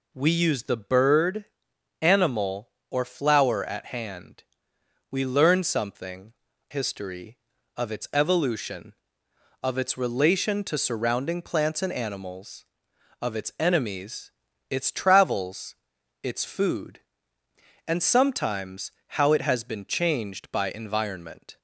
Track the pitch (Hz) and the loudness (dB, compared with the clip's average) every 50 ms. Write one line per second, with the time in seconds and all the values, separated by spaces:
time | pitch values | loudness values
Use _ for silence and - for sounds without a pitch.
0 | _ _ _ 127 135 160 170 165 175 165 147 123 - - 123 113 104 _ 131 127 | _ _ _ 0 2 2 4 4 2 2 2 0 0 -2 -4 -4 0 _ 4 4
1 | 131 135 147 156 165 180 185 214 208 _ _ _ _ _ _ _ _ _ _ _ | 6 6 6 4 4 2 -2 -6 -12 _ _ _ _ _ _ _ _ _ _ _
2 | 160 165 190 202 185 147 123 110 101 95 95 101 117 _ _ _ _ _ 131 127 | 4 4 6 6 4 2 2 0 -2 -2 -2 -6 -8 _ _ _ _ _ -2 -2
3 | 123 - - - 139 147 151 147 139 127 113 101 - - 98 - - - - 120 | -2 -4 -6 0 2 4 6 6 6 4 2 0 -2 -2 -4 -8 -8 -8 -8 -8
4 | 113 104 95 90 92 92 98 - _ _ _ _ _ _ _ _ _ _ _ _ | -6 -8 -10 -12 -14 -18 -20 -20 _ _ _ _ _ _ _ _ _ _ _ _
5 | _ _ - 135 135 131 127 143 151 170 185 190 175 - - 127 107 101 - - | _ _ -4 -4 -2 0 4 6 6 6 6 4 0 0 0 -2 -2 -2 -6 -10
6 | 95 92 92 92 98 110 _ _ _ _ _ _ _ _ - 143 127 - - - | -10 -10 -10 -12 -14 -20 _ _ _ _ _ _ _ _ -6 -4 -4 -4 -6 -6
7 | 104 95 90 90 90 104 117 _ _ _ _ _ _ _ _ - 123 107 110 101 | -8 -8 -8 -8 -10 -14 -18 _ _ _ _ _ _ _ _ -6 -4 -4 -4 -8
8 | - - - 143 151 156 185 175 156 127 113 104 - - 101 87 - - - _ | -8 -2 0 0 2 2 2 2 2 0 0 -2 -6 -8 -10 -10 -12 -16 -20 _
9 | _ _ _ _ _ _ _ _ _ _ _ _ - 131 123 131 127 - - 127 | _ _ _ _ _ _ _ _ _ _ _ _ -4 -2 0 0 -2 -2 -2 -2
10 | 127 120 120 127 143 165 190 180 - - 202 208 202 - 156 139 - - 120 110 | -2 -2 2 4 4 4 4 2 0 -2 -2 -2 -2 -4 -4 -4 -2 -2 -2 0
11 | 113 117 120 123 139 151 175 175 170 - - 156 151 156 160 - 190 185 - 131 | 0 0 0 0 -2 -4 -6 -6 -6 -2 0 0 0 0 0 -2 -4 -4 -2 -4
12 | 117 107 101 98 98 92 92 92 101 - - - _ _ _ _ _ _ _ _ | -4 -4 -4 -6 -8 -8 -10 -10 -12 -16 -18 -20 _ _ _ _ _ _ _ _
13 | _ _ _ _ 123 123 110 110 - - _ - 156 180 180 156 123 107 98 92 | _ _ _ _ -6 -4 -4 -4 -6 -6 _ -2 0 2 2 0 0 -2 -6 -8
14 | 92 110 - - - - _ _ _ _ _ _ _ _ 131 131 - - - - | -10 -10 -12 -16 -16 -18 _ _ _ _ _ _ _ _ -6 -4 -4 -4 -6 0
15 | - 190 185 196 190 143 117 101 92 92 95 - - - - _ _ _ _ _ | 4 6 8 8 6 6 2 -2 -2 -4 -8 -12 -14 -16 -18 _ _ _ _ _
16 | _ _ _ _ - 127 117 - - - - - 202 185 131 104 98 - 104 - | _ _ _ _ -6 -6 -4 -4 -8 -8 -2 0 0 0 0 -2 -6 -10 -16 -20
17 | _ _ _ _ _ _ _ _ _ _ _ _ _ _ _ _ _ - 165 175 | _ _ _ _ _ _ _ _ _ _ _ _ _ _ _ _ _ -4 -4 -2
18 | - - - 247 277 277 247 - 151 117 104 98 95 92 95 95 - - _ _ | 0 2 4 4 2 2 0 -2 -4 -2 -2 -4 -6 -8 -10 -12 -12 -14 _ _
19 | _ _ - - 143 147 156 147 127 147 131 120 113 - 113 101 98 - - - | _ _ 0 2 4 4 4 2 2 0 0 0 -2 -6 -8 -8 -6 -6 -4 0
20 | 175 170 156 123 110 101 95 - - _ - 104 98 98 - 110 113 104 104 110 | 0 0 0 0 -4 -6 -8 -12 -12 _ -4 -2 -2 -2 -4 -6 -6 -2 -2 -2
21 | 110 104 95 87 85 82 78 78 _ - - _ | -2 -2 -6 -8 -10 -12 -14 -16 _ -20 -20 _